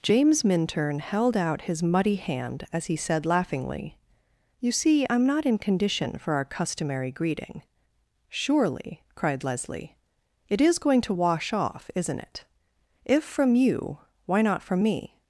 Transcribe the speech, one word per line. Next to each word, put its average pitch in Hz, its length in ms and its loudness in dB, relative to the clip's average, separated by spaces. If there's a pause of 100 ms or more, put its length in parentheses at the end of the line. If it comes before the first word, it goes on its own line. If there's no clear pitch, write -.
James 294 400 4
Minturn 160 560 0
held 220 380 0
out 165 260 0
his 165 200 -4
muddy 190 320 2
hand 127 580 -6
as 165 140 -4
he 170 80 -2
said 160 300 -2
laughingly: 156 720 -2 (600)
"You 240 120 0
see 294 380 2
I'm 247 180 2
not 285 180 0
in 226 140 2
condition 190 580 -2
for - 160 -4
our 139 120 0
customary 135 680 -4
greeting." - 500 -6 (640)
"Surely!" 208 760 -2 (100)
cried 139 300 -2
Leslie. - 540 -6 (520)
"It 202 100 0
is 330 200 4
going 262 220 4
to 214 120 -4
wash 175 420 0
off, - 440 -4
isn't 165 240 -2
it? - 240 -18 (600)
If 302 200 2
from 254 320 2
you, 226 420 2 (260)
why 190 160 2
not 208 220 2
from 185 220 0
me?" 208 340 -2 (140)